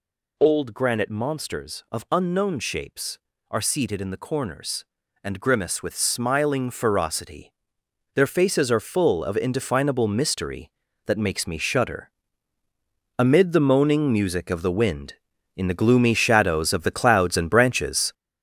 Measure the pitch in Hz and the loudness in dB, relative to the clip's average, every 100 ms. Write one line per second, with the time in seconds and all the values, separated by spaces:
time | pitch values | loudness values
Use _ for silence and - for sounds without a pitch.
0 | _ _ _ _ 151 151 131 104 127 113 | _ _ _ _ 4 4 -2 -2 0 0
1 | 101 107 127 156 - 80 71 - _ 113 | -2 -4 -4 -6 -8 -8 -10 -16 _ -12
2 | - 170 180 180 202 143 - 78 71 - | -2 -2 0 -2 -2 -4 -6 -6 -8 -12
3 | - - _ _ _ 107 - - 113 101 | -12 -12 _ _ _ -4 -4 -2 -4 -4
4 | 95 95 - 156 113 71 - - - _ | -6 -8 -6 -4 -4 -8 -10 -10 -12 _
5 | _ _ 101 95 127 123 85 - 90 - | _ _ -10 -4 0 0 0 -6 -8 -4
6 | - - 120 139 151 139 127 - 117 98 | -4 -2 0 0 0 -2 -4 -2 0 0
7 | 80 - 87 76 - _ _ _ _ _ | 0 -6 -10 -18 -20 _ _ _ _ _
8 | _ - 135 - 190 - 127 113 - 185 | _ 0 0 2 0 2 0 0 -2 0
9 | 165 87 78 101 127 127 - 127 143 127 | 2 2 -2 -2 -2 -4 -2 0 0 0
10 | 110 104 156 - 76 67 - _ _ _ | 0 0 -2 -4 -8 -10 -14 _ _ _
11 | - 110 101 87 - 80 - 131 104 78 | -4 0 0 -2 -6 -6 -2 0 -2 -6
12 | - _ _ _ _ _ _ _ _ _ | -14 _ _ _ _ _ _ _ _ _
13 | _ - 123 156 185 165 139 135 147 147 | _ 0 4 6 4 4 4 4 4 2
14 | 147 110 98 87 - 87 92 90 113 73 | 2 2 0 -2 -4 -2 0 0 0 -2
15 | 67 - _ _ _ - 92 87 110 123 | -12 -20 _ _ _ -4 -4 2 4 6
16 | 120 110 - 110 92 80 80 92 95 - | 4 2 4 4 4 0 0 -2 -2 2
17 | 123 107 90 90 82 107 127 - 67 - | 4 4 4 0 2 4 4 0 -4 -4
18 | - _ _ _ | -4 _ _ _